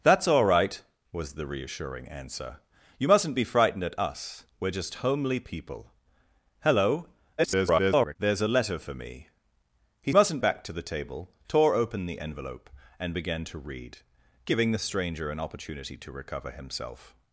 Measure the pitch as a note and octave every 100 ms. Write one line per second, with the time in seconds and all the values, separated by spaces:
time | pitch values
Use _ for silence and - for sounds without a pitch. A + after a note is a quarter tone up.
0 | D#3 F#3+ F3+ C#3+ G#2 F2 G2 - _ _
1 | _ E2+ D2 D2+ C#2+ C#2 C2+ - D2 B1+
2 | B1+ C#2 C2 - B1+ - _ _ _ _
3 | C3+ G3+ E3+ C3 A2 B2 A2 F2+ F2 -
4 | F2 C#2 - - _ _ F#2+ F#2+ E2+ -
5 | B2+ C#3+ C3+ B2+ - E2 - - A2+ _
6 | _ _ _ _ _ _ D#3 A#2 G2 D3+
7 | E3+ _ _ - - F#2+ F2+ E2+ F#2+ C3
8 | A#2 D2 G#2 G2 G#2+ B2 G#2+ E2 - C2
9 | A#1+ B1+ - _ _ _ _ _ _ _
10 | - F3+ G3+ D3 G#2 - - E2+ - D2+
11 | C2 C2 F2 _ - D#3 D#3 G#2 A#2 G#2
12 | F2 E2 D#2 C#2 C2 B1+ - - - _
13 | F2+ E2+ E2+ E2 D#2+ D#2+ C#2+ B1+ B1 -
14 | _ _ _ _ - A#2 A2+ A2 - G2
15 | F2 D#2 D2+ D#2 D#2 - - C#2+ C2 B1+
16 | - C2+ - C#2 C#2 C#2 C2 - B1 A#1+
17 | - _ _